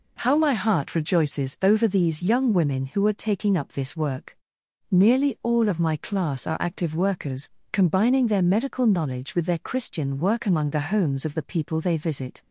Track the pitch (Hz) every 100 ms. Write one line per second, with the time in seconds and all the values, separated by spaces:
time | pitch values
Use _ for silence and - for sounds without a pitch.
0 | _ - 240 302 311 220 208 175 - 170
1 | 151 175 151 - 135 - 190 214 220 190
2 | 170 156 175 240 269 190 147 131 135 202
3 | 208 208 220 196 208 185 - - 131 160
4 | 151 135 - _ _ _ _ _ _ 180
5 | 208 262 285 - 240 233 214 165 165 156
6 | - 196 165 135 170 160 170 - 165 156
7 | 196 185 143 131 - - _ - 180 185
8 | 233 269 240 202 180 202 254 - 240 180
9 | 147 127 131 180 165 170 - 262 - -
10 | 139 135 175 226 208 165 147 147 147 208
11 | 160 135 151 151 - 170 147 160 175 165
12 | 165 147 127 - _